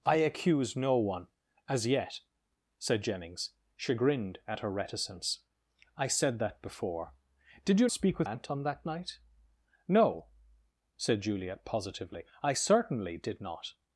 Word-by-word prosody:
"I -, -, +7 dB
accuse 155 Hz, -3 st, +3 dB
no 130 Hz, 0 st, +3 dB
one, 95 Hz, -6 st, -1 dB, 0.4 s
as 130 Hz, -4 st, +1 dB
yet," 135 Hz, +3 st, +1 dB, 0.6 s
said 110 Hz, -3 st, +1 dB
Jennings, 90 Hz, -6 st, -4 dB, 0.2 s
chagrined 120 Hz, -6 st, +1 dB
at 110 Hz, +1 st, -4 dB
her 105 Hz, -3 st, -2 dB
reticence, 100 Hz, 0 st, -2 dB, 0.5 s
"I -, -, 0 dB
said -, -, +3 dB
that -, -, -3 dB
before. 85 Hz, -2 st, -6 dB, 0.5 s
Did 195 Hz, +1 st, +6 dB
you 250 Hz, -, +8 dB
speak 190 Hz, -5 st, +2 dB
with 165 Hz, -, +1 dB
aunt 155 Hz, -, -5 dB
on 140 Hz, -1 st, -2 dB
that 145 Hz, -1 st, -3 dB
night?" 165 Hz, +2 st, -6 dB, 0.7 s
"No," -, -, +6 dB, 0.7 s
said 115 Hz, -3 st, +2 dB
Juliet 95 Hz, -2 st, -4 dB
positively. -, -, -5 dB, 0.2 s
"I 145 Hz, -, +3 dB
certainly 130 Hz, -, +3 dB
did -, -, -6 dB
not." -, -, -8 dB
125 Hz, 140 wpm, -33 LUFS, 100-150 Hz, 0.7 s, you